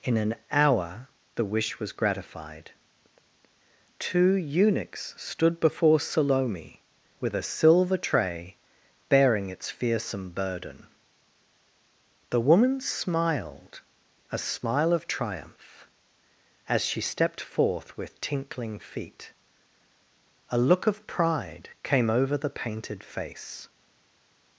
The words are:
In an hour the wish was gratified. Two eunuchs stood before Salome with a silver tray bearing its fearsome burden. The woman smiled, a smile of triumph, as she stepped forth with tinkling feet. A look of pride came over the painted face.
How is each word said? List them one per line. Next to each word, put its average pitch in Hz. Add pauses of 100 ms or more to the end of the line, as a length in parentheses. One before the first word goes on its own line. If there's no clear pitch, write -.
In 120
an 107 (180)
hour 123 (260)
the 113
wish 107
was 107
gratified. 82 (1300)
Two 180
eunuchs 170
stood -
before 156
Salome 135 (380)
with 110
a 95
silver 180
tray 92 (540)
bearing 120
its -
fearsome 107
burden. 87 (1400)
The 120
woman 233
smiled, 160 (500)
a 117
smile 147
of 160
triumph, - (800)
as 117
she -
stepped -
forth -
with -
tinkling 123
feet. - (1120)
A 123
look 147
of -
pride 110 (160)
came 123
over 135
the 143
painted 107
face. - (920)